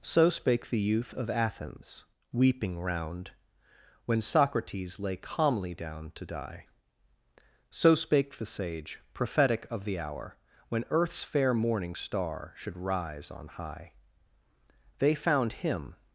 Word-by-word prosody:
So 165 +1 +6
spake 120 -7 +1
the 115 - +2
youth 110 +4 0
of 125 -3 -4
Athens, 110 -9 -3 0.3
weeping 125 -8 +3
round, 90 0 -4 0.8
When 115 -1 +3
Socrates 110 - +2
lay 100 -2 -2
calmly 105 - 0
down 80 -1 -8
to - - -9
die; - - -9 1.0
So 165 -1 +7
spake 145 -3 +2
the 110 - -5
sage, 85 -7 -3
prophetic 120 -5 +2
of 110 -4 -5
the 100 -4 -2
hour 75 -2 -8 0.3
When 115 0 -1
earth's 170 +1 +2
fair 135 -4 +2
morning 110 -6 0
star - - -4
should 90 - -8
rise 90 -5 -3
on - - -12
high. - - -11 1.0
They 145 +3 +5
found 145 -6 +2
Him - - -4
110 Hz, 130 wpm, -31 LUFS, 90-130 Hz, 1.0 s, So